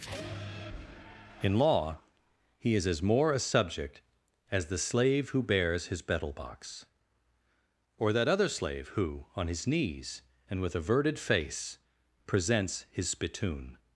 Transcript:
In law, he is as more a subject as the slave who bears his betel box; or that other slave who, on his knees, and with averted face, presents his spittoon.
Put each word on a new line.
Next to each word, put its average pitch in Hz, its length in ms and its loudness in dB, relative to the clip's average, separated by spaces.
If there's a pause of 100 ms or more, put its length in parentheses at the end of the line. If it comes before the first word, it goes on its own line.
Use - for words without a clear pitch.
(1400)
In 101 140 4
law, 98 420 2 (600)
he 113 160 2
is 95 100 2
as 85 160 2
more 123 300 4
a 135 80 0
subject 87 600 0 (500)
as 95 160 0
the 90 100 -2
slave 135 520 2
who 135 120 2
bears 92 460 2
his 87 140 -4
betel 80 300 -2
box; - 540 -12 (1120)
or 107 160 4
that 117 140 4
other 190 220 4
slave 71 400 -4
who, 73 360 -2 (100)
on 90 120 -2
his 85 180 -4
knees, 113 560 -2 (280)
and 95 120 -2
with 90 140 -2
averted 120 420 2
face, - 600 -2 (500)
presents 101 640 0
his 92 180 -2
spittoon. 73 680 -4 (180)